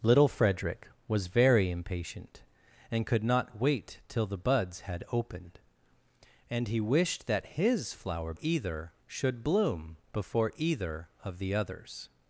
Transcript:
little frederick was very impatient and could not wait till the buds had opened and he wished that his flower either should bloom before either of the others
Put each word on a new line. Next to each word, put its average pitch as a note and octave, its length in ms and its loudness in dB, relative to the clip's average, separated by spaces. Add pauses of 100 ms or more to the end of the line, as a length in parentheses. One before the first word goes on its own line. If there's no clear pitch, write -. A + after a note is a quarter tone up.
little B2 240 8
frederick F#2+ 600 0 (200)
was G#2 200 0
very A#2+ 420 4
impatient - 720 -8 (480)
and A2+ 160 0
could A2 180 2
not A#2+ 360 0
wait C3 480 -2
till A2+ 180 0
the F#2+ 120 -4
buds F#2+ 440 0
had F2 300 -6
opened F2+ 480 -6 (920)
and A#2+ 180 -2
he A2 140 0
wished C#3+ 460 0
that G#2 180 0
his F#3+ 480 -2
flower E2 460 -6
either F#2 520 -4 (140)
should B2 360 -4
bloom A#2 540 -2 (160)
before A2 440 -2
either F#2 520 -4 (160)
of F2+ 140 -8
the F#2+ 160 -2
others - 540 -6 (220)